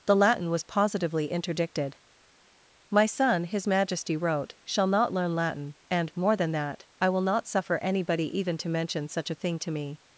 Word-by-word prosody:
The 200 - +7
Latin 200 -3 +5
was 165 -1 0
positively 175 -7 0
interdicted. 165 -4 -3 0.9
"My 210 0 +6
son," 230 -4 +2
his 195 +3 -4
Majesty 190 -4 +1
wrote, 155 -3 -1
"shall 195 -2 +1
not 205 +4 +3
learn 180 -2 0
Latin; 150 -3 -3 0.2
and, 170 -3 0
more 200 +5 +3
than 170 -4 0
that, 145 -2 -4 0.2
I 185 - +5
will 185 0 +1
not 195 +5 +1
suffer 180 -4 0
anybody 180 -3 0
even 180 -4 -1
to 170 - -4
mention 165 -2 -2
such 160 -2 -4
a 165 - -3
thing 170 0 -3
to 165 - -5
me." 145 -1 -6
175 Hz, 185 wpm, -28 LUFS, 165-195 Hz, 0.9 s, The